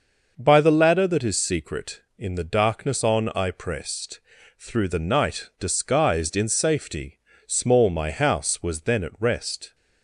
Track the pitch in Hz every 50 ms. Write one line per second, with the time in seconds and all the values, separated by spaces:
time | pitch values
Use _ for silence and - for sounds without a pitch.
0 | _ _ _ _ _ _ _ - 117 147 147 151 151 160 156 156 160 165 170 180
1 | 196 180 175 147 120 110 90 - - - 95 82 - - 80 - - - - -
2 | _ _ _ - 120 95 90 90 85 82 - 107 107 113 110 - - 143 127 -
3 | - 113 110 113 110 107 - 95 95 92 - - - 92 80 69 - - - -
4 | - - - - _ _ - _ - - _ _ - - - 117 101 87 90 85
5 | 80 87 120 147 127 80 - - - - _ _ - 95 - - - - 127 151
6 | 160 127 87 82 82 80 - 98 107 110 - - - 160 156 139 - - - 78
7 | 67 73 _ _ _ _ _ _ _ - - - - 123 123 123 117 98 85 80
8 | 78 78 76 - 143 143 104 73 - - - - - 87 80 80 _ - 120 110
9 | 87 69 - - 107 120 107 - - - - - - - _ _ _ _ _ _